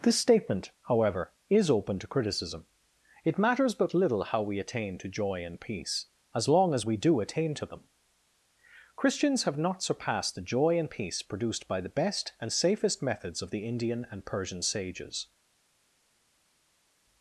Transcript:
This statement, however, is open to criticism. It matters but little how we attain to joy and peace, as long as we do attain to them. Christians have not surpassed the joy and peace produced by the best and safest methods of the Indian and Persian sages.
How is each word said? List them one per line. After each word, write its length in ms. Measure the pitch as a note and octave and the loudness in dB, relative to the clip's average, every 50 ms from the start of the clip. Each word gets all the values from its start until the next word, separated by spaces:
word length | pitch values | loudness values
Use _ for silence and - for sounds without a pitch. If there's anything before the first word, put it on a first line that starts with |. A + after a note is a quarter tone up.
| - | 4
This 160 | A#3 A3+ - | 4 2 4
statement, 520 | - - A#3 G#3 - - A2+ F#2 - - _ _ _ | 6 6 6 6 6 0 -2 -2 -4 -8 _ _ _
however, 440 | - B2 A2+ A2 G#2 F2+ F#2 E2+ - _ _ _ | 2 4 4 4 4 2 0 -4 -6 _ _ _
is 220 | _ G3 A3 G3+ D3+ | _ 4 4 6 4
open 300 | B2+ G#2 - - G2+ F#2 | 4 2 2 0 -4 -4
to 80 | - | -4
criticism. 580 | - - C#3 A#2 G#2 F#2 - F#2+ E2+ F2 E2 - _ _ _ _ _ _ _ _ _ _ - _ | -2 -2 0 0 0 -2 -2 -4 -6 -8 -12 -14 _ _ _ _ _ _ _ _ _ _ -2 _
It 140 | E3 D#3 | -2 2
matters 380 | - G3+ A#3 B3 B3+ C4+ B3 - | 2 2 2 4 4 2 2 2
but 180 | - D3 B2+ - | 2 0 2 4
little 300 | E3+ G3 D#3+ A#2 G2 F2+ | 2 4 4 2 0 0
how 180 | - - A2+ | 0 0 0
we 160 | G#2 G#2 G2+ | 0 0 -2
attain 400 | G2 F#2+ - - A#2+ G#2+ G2 F#2 | -2 -4 -4 -4 -4 -4 -4 -6
to 100 | F2 - | -8 -10
joy 380 | G2 F#2+ - G#2 G2 F#2+ F2+ E2+ | -8 -4 -2 -2 -2 -2 -4 -6
and 160 | E2+ F2 - | -8 -10 -12
peace, 460 | - - A2 F2 - - - - - _ _ _ _ _ - | -10 -8 -8 -8 -6 -6 -6 -6 -8 _ _ _ _ _ -4
as 140 | B2 A2 C3 | -2 2 4
long 260 | D3 F3+ F#3+ F3 C#3+ | 4 6 6 4 2
as 120 | B2 G#2+ | 0 0
we 140 | A2 A2 | 0 -2
do 220 | G#2 A#2 D#3+ E3 A#2 | 2 4 4 4 4
attain 360 | G2 - - D#3+ D#3+ D#3+ D3 | 2 -2 -2 -2 -2 -2 -4
to 100 | - - | -6 -8
them. 200 | - F2 E2 - _ _ _ _ _ _ _ _ _ _ _ _ _ _ _ _ _ - - - _ _ | -10 -10 -18 -20 _ _ _ _ _ _ _ _ _ _ _ _ _ _ _ _ _ -20 -20 -20 _ _
Christians 480 | - - C4+ C4 - - D4 C4+ A#3+ - | 0 2 2 2 4 2 2 2 2 0
have 140 | E3+ C#3+ | 0 0
not 240 | C#3+ D#3+ F#3 F#3 - | 2 0 0 0 -2
surpassed 540 | - - - - - - A#2+ G2 - - - | -2 -4 -4 -2 -2 -2 -2 0 -2 -4 -6
the 60 | G2+ | -6
joy 360 | F#2 - A#2 B2 D3 E3 E3+ | -6 -2 0 2 4 4 2
and 140 | E3+ D#3+ - | 2 0 -2
peace 340 | - - G#2+ E2+ - - - | -6 -6 -6 -6 -6 -8 -8
produced 440 | _ G#2+ F#2+ A#2 A2+ G2+ - - - | _ -6 -2 -2 -2 -2 -4 -6 -4
by 100 | G2 F#2 | -6 -4
the 100 | F2+ F#2+ | -4 -4
best 440 | _ C#3 D#3+ G#3 G3 - - - - _ | _ 0 0 0 -2 -4 -6 -8 -10 _
and 100 | A#2 A2 | -6 -4
safest 500 | - - - F3 G#3+ G#3+ - G3 - - | -2 0 2 2 2 2 0 -2 -2 -2
methods 400 | D3 B2+ G#2+ - - F#2 E2 - | -2 -4 -4 -4 -6 -10 -8 -8
of 100 | - F2+ | -8 -6
the 140 | - G#2+ G2+ | -6 -6 -4
Indian 400 | A#2 A#2+ A#2 A#2 A2+ A#2 A#2 B2 - | -4 -4 -2 -2 -2 -2 -4 -6 -8
and 140 | G#2+ F#2+ - | -12 -12 -8
Persian 380 | - - G#2 F#2+ - F#2 F2 E2+ | -6 -6 -4 -4 -6 -6 -4 -4
sages. 640 | - - G#2+ F#2+ F#2 F2 - - - - - - _ _ _ _ _ _ _ _ _ _ _ _ _ _ _ _ _ _ _ _ _ _ _ _ _ _ _ _ _ _ _ _ _ _ _ _ _ _ _ | -4 -4 -4 -6 -6 -8 -10 -12 -10 -10 -10 -12 _ _ _ _ _ _ _ _ _ _ _ _ _ _ _ _ _ _ _ _ _ _ _ _ _ _ _ _ _ _ _ _ _ _ _ _ _ _ _